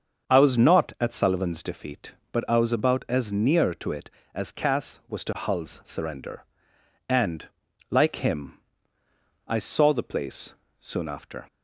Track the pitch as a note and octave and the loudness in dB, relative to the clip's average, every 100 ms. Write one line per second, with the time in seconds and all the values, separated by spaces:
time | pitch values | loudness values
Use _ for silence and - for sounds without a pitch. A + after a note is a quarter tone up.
0 | _ _ _ C3+ C#3+ B2 B2+ F3+ - - | _ _ _ 6 6 6 6 6 2 -4
1 | B2 - G2 F#2 F2+ E2 - - D#2+ C#2+ | -2 2 2 2 -2 -4 -6 -8 -12 -14
2 | - _ _ A#2+ A#2 A#2 A#2 A2+ B2+ B2+ | -18 _ _ -6 0 2 2 0 0 -2
3 | - B2+ A2 G2+ A2+ E3+ A2 E2+ F#2+ D2 | -2 -2 -2 0 2 2 0 -2 -6 -6
4 | - _ _ - G2 - D3 C#3 - - | -10 _ _ -8 -8 -4 -2 -2 -4 -10
5 | _ G2+ - G#2 - F#2 D#2+ - - - | _ -8 -6 -4 -2 -2 -4 -8 -4 -4
6 | D#2+ C#2 - G#1+ _ _ _ _ _ _ | -4 -6 -10 -14 _ _ _ _ _ _
7 | - B2+ G2+ D#2+ - _ _ _ _ B2 | -2 0 0 -4 -12 _ _ _ _ 2
8 | D#3 - A#2+ D#2 C#2+ - _ _ _ _ | 2 0 -2 -2 -8 -18 _ _ _ _
9 | _ _ _ _ - A2+ - - D3+ C3+ | _ _ _ _ -6 -2 0 4 4 2
10 | - E2 C#2 - - - _ _ - - | -4 -6 -6 -6 -8 -10 _ _ -6 -6
11 | D#2 C#2+ - B1+ - _ | -4 -8 -12 -14 -14 _